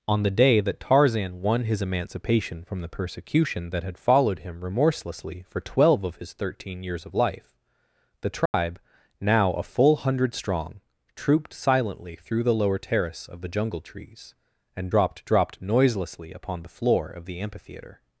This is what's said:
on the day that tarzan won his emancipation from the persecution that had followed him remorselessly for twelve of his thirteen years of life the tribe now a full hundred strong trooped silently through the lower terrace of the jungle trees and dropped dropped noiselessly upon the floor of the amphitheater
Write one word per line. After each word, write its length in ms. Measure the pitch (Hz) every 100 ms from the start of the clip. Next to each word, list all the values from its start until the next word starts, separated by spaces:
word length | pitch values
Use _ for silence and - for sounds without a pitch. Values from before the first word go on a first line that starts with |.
| -
on 160 | 104
the 80 | 104
day 300 | 98 131 110
that 180 | 98 -
tarzan 600 | - 139 143 113 95 90
won 220 | 98 120
his 180 | 113 104
emancipation 800 | 95 90 85 - - 117 - 85
from 160 | 85 92
the 100 | 85
persecution 800 | - 90 - - 151 156 - 85
that 140 | 87
had 160 | 90 90
followed 400 | - 135 123 90
him 240 | 92 85
remorselessly 800 | 90 101 156 156 87 - 92 90
for 180 | - 95
twelve 420 | - - 160 127
of 120 | 95
his 180 | - -
thirteen 500 | - 98 - 98 90
years 220 | 92 87
of 100 | 90
life 400 | 120 117 - _ _ _ _ _ _ _ _
the 80 | 101
tribe 500 | - - 92 85 87 _ _ _ _
now 320 | 101 113 98
a 100 | 85
full 340 | - - 139 151
hundred 360 | 135 131 123
strong 460 | - - 87 82 - _ _ _ -
trooped 360 | - 156 151
silently 600 | - - 131 110 - 90
through 280 | 82 - 113
the 120 | 120
lower 240 | 113 101 95
terrace 480 | - 113 85 - -
of 140 | 90
the 80 | 90
jungle 320 | 98 110 85
trees 540 | - - 82 - - _ _ _ _
and 180 | - 92
dropped 360 | 104 92 -
dropped 380 | - 107 90 -
noiselessly 680 | 95 117 135 107 87 - 85
upon 320 | - - 90
the 60 | 82
floor 400 | - 120 101 76
of 160 | 87
the 160 | 87 87
amphitheater 640 | 104 101 - 85 - - _ _